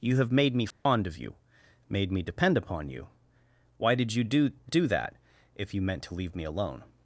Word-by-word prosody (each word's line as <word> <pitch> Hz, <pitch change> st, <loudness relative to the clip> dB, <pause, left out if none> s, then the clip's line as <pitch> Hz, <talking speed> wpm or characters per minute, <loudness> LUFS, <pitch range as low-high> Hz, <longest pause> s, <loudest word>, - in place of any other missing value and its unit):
You 125 Hz, +2 st, +3 dB
have 130 Hz, -3 st, +3 dB
made 135 Hz, 0 st, +5 dB
me 120 Hz, -2 st, +2 dB
fond 120 Hz, 0 st, +1 dB
of 85 Hz, -3 st, -8 dB
you -, -, -11 dB, 0.5 s
made 100 Hz, -1 st, -1 dB
me 95 Hz, -2 st, -1 dB
depend 175 Hz, -, +3 dB
upon 75 Hz, -6 st, -5 dB
you. 65 Hz, -, -12 dB, 0.7 s
Why 115 Hz, +1 st, +4 dB
did 120 Hz, -3 st, 0 dB
you 120 Hz, -, +3 dB
do 140 Hz, +5 st, +3 dB, 0.2 s
do 165 Hz, +2 st, +4 dB
that, -, -, -1 dB, 0.4 s
if 100 Hz, 0 st, -8 dB
you 100 Hz, -, -2 dB
meant 95 Hz, -1 st, -2 dB
to 90 Hz, -, -10 dB
leave 90 Hz, -1 st, -7 dB
me 85 Hz, -3 st, -6 dB
alone?" 75 Hz, 0 st, -5 dB
110 Hz, 215 wpm, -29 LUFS, 90-130 Hz, 0.7 s, made